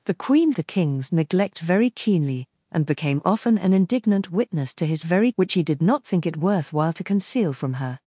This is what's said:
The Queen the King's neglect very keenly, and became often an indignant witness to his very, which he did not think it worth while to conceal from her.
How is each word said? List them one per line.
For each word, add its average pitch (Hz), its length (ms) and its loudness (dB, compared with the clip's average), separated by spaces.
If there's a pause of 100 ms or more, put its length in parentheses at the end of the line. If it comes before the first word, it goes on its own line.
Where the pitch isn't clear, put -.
The 196 100 -2
Queen 311 400 2
the 156 80 -4
King's 143 500 -2
neglect 185 480 0
very 190 280 2
keenly, 143 580 0 (240)
and 160 140 0
became 143 400 -2
often 220 320 2
an 185 160 2
indignant 196 580 2
witness 165 440 -4
to 160 120 -4
his 156 160 -2
very, 190 340 2
which 185 180 0
he 180 80 2
did 151 180 -2
not 233 240 2
think 180 220 -2
it 160 100 -4
worth 175 360 -2
while 156 200 0
to 180 120 -8
conceal 196 480 -2
from 131 220 -4
her. 131 260 -6 (180)